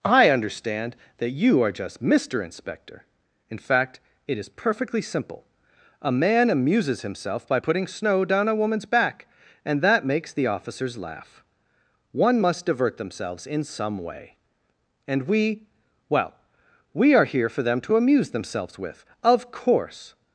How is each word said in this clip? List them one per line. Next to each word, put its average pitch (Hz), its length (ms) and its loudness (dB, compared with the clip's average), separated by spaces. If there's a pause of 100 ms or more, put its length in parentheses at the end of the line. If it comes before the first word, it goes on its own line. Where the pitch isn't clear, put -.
I 226 260 6
understand 113 640 -2 (240)
that 120 100 -2
you 156 320 2
are 107 100 2
just, 95 300 -10
Mister 135 400 0
Inspector; - 640 -14 (460)
in 110 80 -10
fact, 131 400 0 (280)
it 120 120 -4
is 101 100 -12
perfectly - 520 -4
simple: - 440 -8 (560)
a 143 100 -2
man 214 380 2
amuses 147 540 0
himself 101 440 -8
by 131 120 0
putting 165 320 -2
snow 190 360 0
down 196 220 0
a 220 80 0
woman's 214 300 -2
back, 220 420 -2 (380)
and 147 160 -2
that 196 260 2
makes 151 260 -2
the 135 140 -2
officers 117 500 -6
laugh; 82 460 -14 (680)
one 226 280 2
must 175 280 0
divert 123 320 0
themselves 90 500 -8
in 151 160 -4
some 107 360 -6
way; - 360 -12 (720)
and 135 220 -2
we, 214 320 0 (480)
well, 120 240 0 (600)
we 269 200 4
are 196 100 6
here 117 240 0
for 123 160 -4
them 120 160 0
to 214 160 0
amuse 240 360 4
themselves 104 460 -6
with, 90 280 -10 (180)
of 240 260 2
course! - 680 -2 (180)